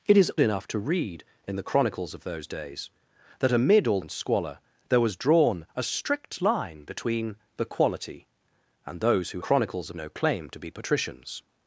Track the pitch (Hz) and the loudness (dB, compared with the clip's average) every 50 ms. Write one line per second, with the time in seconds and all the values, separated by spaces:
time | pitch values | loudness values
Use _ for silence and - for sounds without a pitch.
0 | _ - 202 202 180 - - - 135 110 104 98 - - - 107 101 131 175 185 | _ 8 8 8 8 6 4 2 2 4 2 -2 -4 -4 -4 -4 -2 -2 -2 -2
1 | 139 101 85 82 - _ _ _ _ - 98 98 95 - - 139 131 110 - 101 | -2 -4 -6 -10 -14 _ _ _ _ -6 -6 -6 -6 2 2 2 2 2 0 -4
2 | 90 82 - 80 - 92 85 80 76 - - 80 76 71 71 - - - _ _ | -8 -8 -10 -10 -8 -8 -8 -8 -8 -8 -8 -8 -8 -8 -10 -12 -14 -16 _ _
3 | _ _ _ _ _ - - _ - 123 123 117 120 147 208 214 156 123 104 98 | _ _ _ _ _ -20 -4 _ 0 2 4 4 6 6 6 4 6 4 0 0
4 | 78 80 - - - - 117 101 87 78 71 - _ _ _ _ _ _ 127 123 | -2 -6 -12 -10 -2 0 0 0 0 -4 -8 -12 _ _ _ _ _ _ 2 4
5 | 120 110 95 _ - 135 160 170 151 123 101 87 78 _ _ 131 123 - - - | 4 2 -2 _ 2 4 4 6 4 4 0 -4 -8 _ _ -8 -6 -4 -6 -6
6 | - - 285 285 - _ - - 180 196 240 185 120 87 80 76 73 73 95 - | -2 -4 -4 -4 -4 _ -8 -2 0 0 0 0 -4 -8 -10 -14 -14 -12 -12 -4
7 | - 120 117 117 113 113 104 _ _ _ _ - 117 - - - 156 120 90 82 | -2 -2 -2 0 -2 -4 -8 _ _ _ _ -8 -6 -6 0 0 2 2 2 -4
8 | - - 71 73 _ _ _ _ _ _ _ _ _ _ _ _ _ - 82 85 | -8 -12 -14 -16 _ _ _ _ _ _ _ _ _ _ _ _ _ -12 -6 0
9 | 104 117 113 95 87 - - 92 - - 135 135 113 - - 92 82 - 87 85 | 2 2 2 2 0 -4 -6 -8 0 2 2 2 2 -2 -4 -8 -8 -8 -10 -10
10 | 78 78 _ - - 160 123 90 78 76 - 80 82 85 _ 107 - - 147 139 | -10 -10 _ -2 -2 -2 -2 -2 -6 -12 -14 -12 -12 -12 _ -12 -2 -2 -2 -2
11 | - - 64 64 - - - - _ _ _ _ _ | -2 -6 -10 -14 -16 -14 -16 -16 _ _ _ _ _